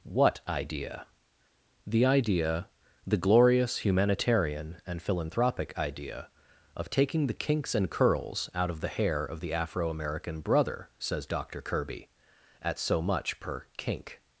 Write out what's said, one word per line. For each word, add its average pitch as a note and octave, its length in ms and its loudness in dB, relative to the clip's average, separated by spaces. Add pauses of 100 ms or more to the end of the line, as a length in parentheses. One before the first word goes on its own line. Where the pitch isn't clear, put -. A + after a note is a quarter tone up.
"What A#2+ 440 2
idea?" D2 580 -6 (800)
"The A2+ 220 4
idea F#2+ 640 2 (360)
the F#2+ 160 2
glorious B2 580 6
humanitarian F#2 1080 2
and F2+ 120 -6
philanthropic F2+ 760 -2
idea C#2 540 -6 (440)
of - 140 -4
taking C#3+ 380 2
the A2 80 -2
kinks - 400 -2
and G2 120 2
curls D#2 680 0
out F2 160 0
of D#2+ 100 -6
the D#2 60 -4
hair D#2 360 -2
of D#2+ 180 -6
the E2 120 -4
Afro E2 380 -2
American D#2+ 500 -4
brother," - 560 0
says D2+ 300 -4
Doctor D#2 340 -4
Kirby, C2+ 480 -4 (540)
"at E2+ 160 -2
so F2 200 0
much F2 400 -2
per C#2 280 -8 (100)
kink." - 460 -6 (160)